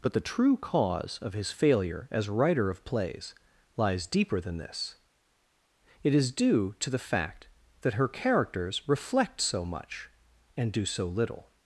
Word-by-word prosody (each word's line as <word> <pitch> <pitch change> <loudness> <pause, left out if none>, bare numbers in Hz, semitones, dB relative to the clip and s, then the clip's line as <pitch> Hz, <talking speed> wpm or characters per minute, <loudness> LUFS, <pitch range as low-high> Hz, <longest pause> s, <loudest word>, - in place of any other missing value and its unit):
But - - -1
the - - +3
true 260 +2 +3
cause 155 - -1
of - - -6
his 105 -2 -3
failure 105 - +2
as 110 -2 -1
writer 115 - +3
of 95 0 -7
plays 95 - -4 0.4
lies 90 -5 +1
deeper 195 - +1
than 85 -1 -7
this. 75 -5 -6 1.1
It 145 -1 +4
is 135 -4 +5
due 115 - +3
to - - -1
the 130 -1 -1
fact - - -3 0.3
that - - +1
her 135 +5 +2
characters 115 - 0
reflect 250 - +1
so 90 - +2
much, 85 0 -9 0.5
and 115 -4 -1
do 105 -1 0
so 95 0 -1
little. 110 +7 -3
110 Hz, 160 wpm, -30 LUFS, 95-145 Hz, 1.1 s, is